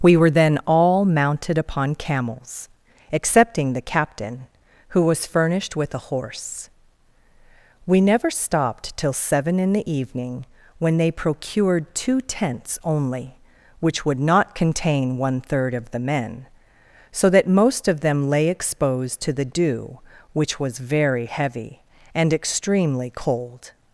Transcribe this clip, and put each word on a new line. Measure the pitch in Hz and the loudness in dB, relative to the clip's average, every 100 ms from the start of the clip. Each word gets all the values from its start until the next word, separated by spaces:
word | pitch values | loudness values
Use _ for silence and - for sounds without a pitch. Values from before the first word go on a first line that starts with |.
We | 175 170 | 8 8
were | 165 | 6
then | 160 156 147 | 6 4 2
all | - 160 175 185 | 2 4 4 4
mounted | 202 156 143 147 - 160 | 2 2 2 -2 -2 -2
upon | - - 135 | -2 -4 -2
camels, | 151 - 139 120 120 - - - _ _ _ - | -4 -4 -2 -4 -8 -14 -16 -16 _ _ _ -6
excepting | 156 - 226 233 - 135 | -4 4 4 4 0 -2
the | 127 | -2
captain, | - 165 151 - 107 123 127 _ _ _ _ | -2 -2 -2 -6 -10 -10 -16 _ _ _ _
who | 185 | 2
was | 165 160 - | 2 0 -2
furnished | 170 165 185 - 151 | 0 0 0 -4 -6
with | 147 | -6
a | 127 - | -6 -6
horse. | 131 110 - - - - _ _ _ _ _ _ _ - - _ _ - | -8 -8 -12 -14 -14 -18 _ _ _ _ _ _ _ -20 -20 _ _ 2
We | 190 | 4
never | 196 233 330 | 4 2 0
stopped | - - 160 127 - - - | -4 -2 0 0 -4 -12 -4
till | 147 | -4
seven | - - 143 147 185 | -4 0 0 0 0
in | 185 | 0
the | 202 - | 0 -2
evening, | 147 127 127 123 123 131 - - - | -4 -4 -8 -8 -10 -14 -20 -20 -4
when | 165 165 | 0 2
they | 165 | 0
procured | 160 170 147 - 214 196 175 151 | 0 -4 -4 -4 0 2 0 -2
two | - - 262 | -6 -2 -2
tents | - - 175 127 - - 170 | -2 -4 -4 -4 -10 -8 -2
only, | 151 135 127 127 - - _ _ - | -2 -2 -4 -10 -18 -20 _ _ -4
which | 165 - 151 | -2 -2 -4
would | 131 | 0
not | 147 185 - - | 2 2 2 -2
contain | 165 156 165 143 127 127 | -2 0 0 0 -2 -2
one | 135 131 | -2 -2
third | - 139 127 | -2 -2 -2
of | 120 120 | -4 -6
the | 120 | -6
men, | 127 147 117 - 131 - _ _ _ - _ | -4 -4 -4 -12 -18 -20 _ _ _ -20 _
so | - 190 | 0 6
that | 185 - | 6 6
most | 190 233 - - | 4 4 2 -2
of | 156 | 0
them | 160 143 139 | 0 0 2
lay | 147 160 | 2 0
exposed | 180 - - 139 127 127 - | -2 -6 -2 0 0 -4 -6
to | - | -6
the | 135 | -4
dew, | 131 165 170 113 107 127 - - - | -4 0 0 -2 -8 -16 -20 -20 -6
which | 156 151 - | -2 -2 -2
was | 139 120 | -6 -6
very | 123 151 147 123 117 | -2 0 2 0 -4
heavy, | - 143 123 110 - _ - - | -4 -4 -4 -12 -16 _ -20 -8
and | 156 165 | 0 0
extremely | 156 - - - 202 165 131 127 | 0 -2 -6 0 0 2 -2 -6
cold. | - - 123 123 123 - _ _ | -6 -2 -2 -4 -16 -20 _ _